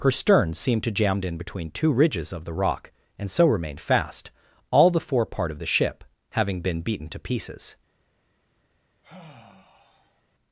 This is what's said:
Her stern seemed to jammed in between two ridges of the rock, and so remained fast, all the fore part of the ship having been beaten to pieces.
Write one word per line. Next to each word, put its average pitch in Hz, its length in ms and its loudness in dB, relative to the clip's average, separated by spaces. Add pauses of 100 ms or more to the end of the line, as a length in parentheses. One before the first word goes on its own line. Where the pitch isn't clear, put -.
Her 139 80 4
stern 127 460 4
seemed 117 300 0
to 117 60 -2
jammed 98 320 0
in 85 140 -4
between 82 320 -8
two 156 240 0
ridges 117 400 2
of 82 100 -8
the 85 120 -8
rock, 90 360 -2 (280)
and 101 100 -4
so - 160 4
remained 82 340 0
fast, - 520 -2 (400)
all 151 180 6
the 170 100 2
fore 120 280 0
part 85 240 -4
of 76 80 -10
the 82 80 -8
ship - 400 -2 (240)
having 98 320 -2
been 85 180 -2
beaten 82 300 -6
to 80 100 -12
pieces. - 560 -6 (2750)